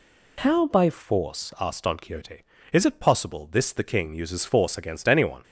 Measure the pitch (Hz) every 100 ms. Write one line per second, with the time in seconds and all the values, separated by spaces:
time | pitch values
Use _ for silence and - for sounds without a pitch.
0 | _ _ _ - 269 330 311 196 175 -
1 | - 101 78 - - - 90 - 90 82
2 | - 80 - 78 _ _ - 165 262 -
3 | - 127 - 78 73 95 - - - 107
4 | 80 78 85 90 - 120 87 - 80 80
5 | - 151 104 65 _